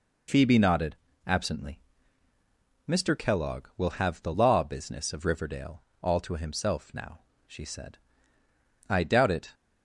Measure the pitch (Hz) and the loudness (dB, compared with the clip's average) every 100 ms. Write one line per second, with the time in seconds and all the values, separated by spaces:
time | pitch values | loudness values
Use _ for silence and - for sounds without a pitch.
0 | _ _ - 139 127 117 98 85 78 - | _ _ 2 4 6 6 6 4 0 -6
1 | _ _ - 92 - 76 71 73 _ _ | _ _ -2 -2 -2 -8 -10 -14 _ _
2 | _ _ _ _ _ _ _ _ - 180 | _ _ _ _ _ _ _ _ -4 -2
3 | - 151 - 98 71 65 - - 90 - | 0 -2 0 0 -2 -6 -12 -4 -4 0
4 | 95 82 85 82 123 104 78 67 - - | -4 -2 -6 2 4 4 0 -8 -10 -10
5 | - 78 85 80 76 71 69 80 _ _ | -8 -4 -2 -2 -4 -8 -12 -16 _ _
6 | - 87 - 82 80 - 104 87 - - | -2 -2 -2 -6 -6 -4 -4 -4 -8 -14
7 | - - _ _ _ - - - - - | -14 -18 _ _ _ -16 -14 -12 -14 -18
8 | _ _ _ _ _ _ _ _ - 95 | _ _ _ _ _ _ _ _ -2 0
9 | 78 113 127 80 - _ _ _ | 4 4 4 2 -4 _ _ _